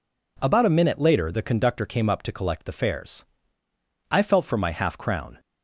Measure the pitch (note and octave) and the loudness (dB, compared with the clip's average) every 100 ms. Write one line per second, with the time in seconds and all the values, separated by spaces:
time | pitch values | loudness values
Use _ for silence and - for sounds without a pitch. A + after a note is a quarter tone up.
0 | _ _ _ - C3+ A3 A#3 D#3+ E3+ - | _ _ _ -4 0 4 4 4 2 2
1 | D#3 C3+ D#2+ G2+ - A2+ A#2+ - G#2+ A#2+ | 2 2 0 -4 -2 0 0 -2 -6 -2
2 | A2 F#2+ - - F#2 D#2+ - - A2+ D2 | 0 -2 -4 -6 -4 -4 -8 -4 -4 -4
3 | - - _ _ _ _ _ _ _ _ | -8 -12 _ _ _ _ _ _ _ _
4 | _ E3+ G#3 F#3+ - A2+ F2 D#2+ F#2 - | _ 0 2 0 0 -2 -2 -2 -6 -4
5 | - F2+ A#1 A1 _ _ | -4 -4 -6 -18 _ _